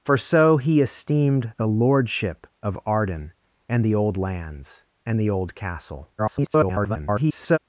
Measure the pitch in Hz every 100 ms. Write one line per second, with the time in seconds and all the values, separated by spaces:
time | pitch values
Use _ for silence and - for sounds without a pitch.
0 | - 139 - 165 160 156 135 156 135 -
1 | - 151 143 135 113 - 110 107 123 139
2 | 120 - 101 82 - _ 104 95 - 107
3 | 101 82 76 _ _ _ - 120 110 104
4 | 104 95 95 90 80 73 69 - _ _
5 | - 113 107 98 90 - 98 85 - 73
6 | 80 - - - 143 156 95 95 101 104
7 | 73 104 151 - - 160